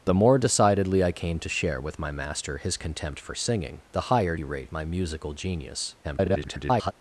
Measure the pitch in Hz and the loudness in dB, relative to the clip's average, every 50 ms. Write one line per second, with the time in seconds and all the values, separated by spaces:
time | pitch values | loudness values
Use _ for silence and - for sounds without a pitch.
0 | _ - 92 95 107 123 135 135 127 117 - - 110 104 101 98 98 92 95 95 | _ 4 6 8 8 8 8 6 6 4 4 6 6 6 6 4 2 4 4 4
1 | 92 90 87 - - 85 82 80 - - - - - 85 71 65 67 78 - - | 4 2 0 -2 -4 -2 -2 -4 -4 -4 -4 -2 -2 -2 -2 -2 -6 -8 -6 -6
2 | 76 73 73 71 69 76 76 - - - 71 69 - 95 - - - 82 78 - | -6 -6 -6 -6 -6 -6 -6 -6 -6 -6 -8 -4 -4 -4 -4 -4 -6 -8 -6 -6
3 | - 78 71 - - - - - - - 117 104 78 62 - - - _ - - | -6 -8 -8 -10 -12 -10 -8 -4 -2 0 0 -2 -2 -6 -10 -14 -18 _ -4 -4
4 | - - 127 120 98 85 82 78 76 69 73 67 67 - 80 78 78 80 85 92 | 0 2 2 2 2 2 0 -4 -4 -6 -8 -8 -8 -8 -8 -6 -6 -4 -2 -2
5 | 92 82 80 78 - - 71 - - 95 90 80 67 - - - - - - _ | -2 -2 -4 -8 -8 -8 -8 -6 -6 -4 -4 -6 -6 -8 -10 -8 -10 -10 -12 _
6 | _ 78 - - 98 90 98 - 123 - - - 143 143 127 110 - - - _ | _ -6 -2 0 0 0 0 -2 -2 -8 -8 -6 -2 0 0 0 0 -4 -8 _